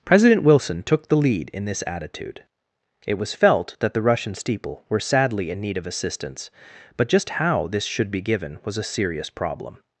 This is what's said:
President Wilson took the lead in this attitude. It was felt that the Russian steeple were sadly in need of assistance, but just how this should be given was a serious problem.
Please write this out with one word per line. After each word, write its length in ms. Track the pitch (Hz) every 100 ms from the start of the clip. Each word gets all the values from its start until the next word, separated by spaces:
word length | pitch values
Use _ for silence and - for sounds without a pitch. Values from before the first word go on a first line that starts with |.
President 380 | - 190 233 220
Wilson 400 | 151 147 - 85
took 240 | - 156 -
the 100 | 151
lead 320 | 143 98 -
in 120 | 98
this 180 | 104 98
attitude. 580 | - 87 78 - - - _ _ _ _ _ _
It 100 | -
was 180 | 101 107
felt 420 | - 202 104 87 -
that 140 | 110
the 80 | 113
Russian 340 | 113 117 110
steeple 500 | 95 - 107 - - _
were 100 | 107
sadly 500 | - 135 135 104 85
in 100 | 95
need 180 | 104 92
of 100 | 87
assistance, 640 | - - - 71 - - _ - - - -
but 120 | 123
just 220 | 190 -
how 360 | - 165 127 82
this 180 | 101
should 260 | - - 104
be 100 | 98
given 380 | 98 107 78 78
was 140 | - 104
a 60 |
serious 460 | - - 92 78 -
problem. 520 | - 85 69 58 58 _ _